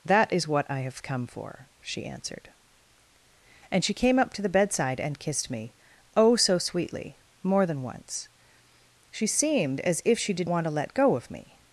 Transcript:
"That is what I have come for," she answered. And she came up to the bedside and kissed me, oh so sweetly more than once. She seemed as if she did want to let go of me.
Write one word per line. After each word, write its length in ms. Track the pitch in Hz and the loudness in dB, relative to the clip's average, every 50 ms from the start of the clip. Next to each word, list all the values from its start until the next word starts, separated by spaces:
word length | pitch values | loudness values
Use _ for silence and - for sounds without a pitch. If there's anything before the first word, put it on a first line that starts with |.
| _ | _
"That 260 | - 190 214 220 - - | 4 4 4 4 4 2
is 140 | 180 156 | -2 0
what 220 | 156 151 143 139 - | 0 0 0 0 0
I 100 | 139 135 | -4 -4
have 220 | 131 131 - - - | -4 -6 -8 -10 -8
come 240 | - 135 127 123 | -6 -4 -4 -4
for," 400 | 120 - 107 104 - - - 131 _ _ _ | -6 -8 -12 -12 -12 -14 -16 -20 _ _ _
she 260 | - - - - - | -12 -10 -10 -8 -8
answered. 440 | - - - - - - - - - - _ _ _ _ _ _ _ _ _ _ _ _ _ _ _ _ _ _ _ - - - - | -10 -12 -10 -10 -12 -12 -12 -16 -20 -20 _ _ _ _ _ _ _ _ _ _ _ _ _ _ _ _ _ _ _ -20 -20 -10 -2
And 140 | - 185 - | -2 0 0
she 100 | - 202 | 0 -2
came 260 | - - 254 254 262 | 0 2 4 4 4
up 140 | 254 - - | 2 0 -2
to 80 | - | -6
the 80 | 202 202 | -4 2
bedside 500 | 175 190 208 202 - - 151 131 131 123 | 2 2 2 2 0 -2 -2 -2 -2 -4
and 200 | - 151 143 - | -4 -6 -6 -6
kissed 300 | - 156 139 - - - | -6 -4 -4 -4 -6 -6
me, 240 | 131 110 110 113 _ _ _ _ - _ _ _ _ | -8 -8 -8 -12 _ _ _ _ -20 _ _ _ _
oh 180 | 208 220 226 240 | 4 6 6 6
so 220 | 220 - - 185 | 6 4 4 4
sweetly 600 | 175 - - - 175 165 - - - - - - _ _ _ _ _ - | 2 0 -2 -2 -2 -4 -2 -6 -10 -10 -12 -16 _ _ _ _ _ -2
more 220 | 185 190 196 190 | 2 4 4 2
than 160 | 170 156 139 | 2 0 -4
once. 460 | 127 120 - - - - - - - - _ _ _ _ _ _ _ _ _ _ _ _ _ _ _ _ | -6 -8 -10 -12 -12 -10 -10 -10 -10 -12 _ _ _ _ _ _ _ _ _ _ _ _ _ _ _ _
She 180 | - - 220 | -4 -2 -2
seemed 520 | 208 - - 285 311 302 247 165 135 135 139 | 0 2 2 2 2 2 2 0 0 -2 -2
as 200 | - 180 170 - - | 0 -2 -2 2 2
if 120 | - 233 | 2 2
she 160 | - - - 190 | 2 2 -4 -2
did 160 | 170 180 170 | -2 0 0
want 180 | 175 170 160 | 0 0 0
to 40 | 165 | 0
let 240 | 151 151 143 - - | -2 -2 -4 -2 0
go 220 | - 277 262 165 | 2 4 4 4
of 140 | 120 - - | 2 -2 -8
me. 300 | 82 58 - - - _ _ _ | -16 -16 -16 -20 -20 _ _ _